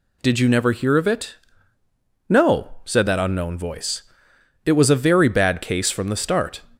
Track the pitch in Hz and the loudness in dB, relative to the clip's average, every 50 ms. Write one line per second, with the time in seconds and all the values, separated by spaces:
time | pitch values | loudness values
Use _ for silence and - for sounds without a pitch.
0 | _ _ _ _ - 127 120 117 127 123 120 120 117 123 113 - - 131 139 156 | _ _ _ _ -2 0 2 2 2 2 2 2 2 0 -2 0 -2 0 0 0
1 | 160 202 226 233 - - - _ _ _ _ _ _ _ _ _ _ _ _ _ | 0 0 -4 -4 -6 -16 -16 _ _ _ _ _ _ _ _ _ _ _ _ _
2 | _ _ _ _ _ _ 185 262 339 311 - - - - - - - - - 117 | _ _ _ _ _ _ 2 4 4 4 2 0 -2 -10 -18 -16 -12 -2 0 0
3 | 104 101 95 92 92 95 95 90 87 85 87 85 87 85 78 - - - - - | 2 2 0 0 0 -2 -2 -4 -4 -6 -6 -8 -8 -10 -10 -8 -8 -8 -8 -10
4 | _ _ _ _ _ _ _ _ _ _ _ _ _ 156 156 151 143 127 143 131 | _ _ _ _ _ _ _ _ _ _ _ _ _ 0 4 4 4 4 4 2
5 | 131 160 175 185 170 123 98 101 98 92 90 87 - - 92 90 92 - - - | 2 2 4 4 2 2 2 2 2 2 0 -4 -6 -4 -4 -2 -2 -4 -4 -4
6 | 95 98 107 - - - 180 175 110 - - - - _ - | -4 -4 -4 -6 -4 -4 -2 -2 -4 -6 -10 -18 -20 _ -20